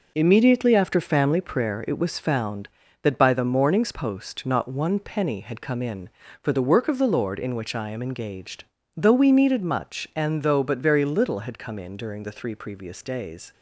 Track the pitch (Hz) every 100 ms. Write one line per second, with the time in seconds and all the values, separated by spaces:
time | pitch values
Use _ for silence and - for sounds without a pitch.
0 | _ 156 165 208 247 247 247 220 185 175
1 | - 147 139 170 - 139 113 104 - -
2 | 170 - - 135 107 101 98 _ _ _
3 | 147 123 131 127 123 131 139 196 233 -
4 | 123 95 - - 131 127 123 135 160 202
5 | - - 180 101 104 117 - 123 123 98
6 | 90 _ - - - 139 127 185 - 254
7 | 262 151 98 98 127 120 110 117 107 110
8 | 127 123 110 95 92 - - _ _ -
9 | 202 254 277 269 269 254 175 120 - -
10 | - - 151 156 147 143 135 127 156 147
11 | 143 160 247 101 110 117 - 107 90 101
12 | 113 104 104 - 120 107 - 98 92 -
13 | - 127 92 85 - _